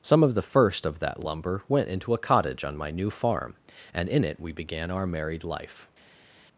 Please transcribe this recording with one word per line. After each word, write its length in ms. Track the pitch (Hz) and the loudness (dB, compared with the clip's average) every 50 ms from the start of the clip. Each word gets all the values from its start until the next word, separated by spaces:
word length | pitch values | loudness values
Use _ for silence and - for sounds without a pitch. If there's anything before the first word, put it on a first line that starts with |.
| - | 4
Some 200 | - 156 160 156 | 6 6 6 6
of 100 | 139 117 | 6 4
the 80 | 104 | 0
first 460 | - - - 139 123 98 90 - - | -2 2 4 6 6 6 4 0 -4
of 100 | 82 76 80 | -4 -2 -2
that 240 | 78 69 - - - | -4 -4 -4 -6 -6
lumber 400 | 78 78 80 82 90 92 101 - | -6 -6 -4 -4 -4 -4 -4 -2
went 200 | - 139 143 117 | 0 0 0 0
into 280 | - 92 92 - - 117 | 0 -4 -6 -2 -2 -2
a 60 | 113 | -2
cottage 420 | - - 135 113 80 69 65 - - | 2 4 4 4 4 0 -4 -4 -6
on 120 | 71 73 | -8 -6
my 140 | 76 76 76 | -6 -6 -6
new 220 | 78 87 95 104 | -4 -2 -4 -4
farm 460 | - - - 120 104 71 60 57 52 _ _ - - - - - - | -2 0 0 0 0 0 -4 -8 -12 _ _ -20 -20 -20 -20 -8 -4
and 160 | 87 87 - | -4 -2 2
in 140 | 120 151 110 | 2 2 2
it 160 | 76 - - | 0 -2 -6
we 120 | 85 85 | -10 -10
began 400 | 80 85 82 76 82 78 82 87 | -8 -8 -8 -8 -6 -6 -4 -4
our 160 | 90 95 95 | -2 -2 -2
married 360 | 92 85 78 78 78 80 80 - | -2 -2 -2 -4 -4 -6 -6 -6
life. 460 | 85 78 - - - - - - _ _ _ - - - _ - _ - - - _ _ | -6 -6 -6 -8 -14 -18 -20 -20 _ _ _ -20 -20 -20 _ -20 _ -20 -20 -20 _ _